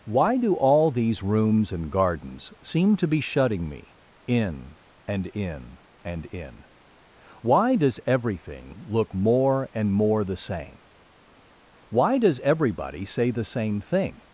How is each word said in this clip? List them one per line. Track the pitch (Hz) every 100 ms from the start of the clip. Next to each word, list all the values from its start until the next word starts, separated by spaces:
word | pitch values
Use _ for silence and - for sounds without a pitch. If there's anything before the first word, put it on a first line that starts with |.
Why | - 113 175 254
do | 233
all | 180 131 147 160
these | 123 113 107
rooms | 95 107 110 110 104
and | 87 80
gardens | 95 92 80 65 65 - -
seem | - 160 196 202
to | 170
be | 151
shutting | - 143 127 98 80
me | 67 - _ _ _
in | - 120 101 71 64 76 _ _ -
and | 101 90
in | 104 92 73 60 69 _ _
and | 87 87
in? | 78 92 71 57 - _ _ _ _ _ - -
Why | 110 147 240 254
does | 139 - -
everything | 127 117 92 - 67 64 85 175
look | 113 104
more | 95 107 123 135 135 135
and | 113 104
more | 98 107 107
the | 95 92
same? | - 87 71 - _ _ _ _ _ _ _ _ _ _ -
Why | 110 170 262
does | 220 127
everybody | 139 156 135 80 69 76
say | 98 - 120
the | 120
same | 107 123 110 104
thing? | - 185 160 - -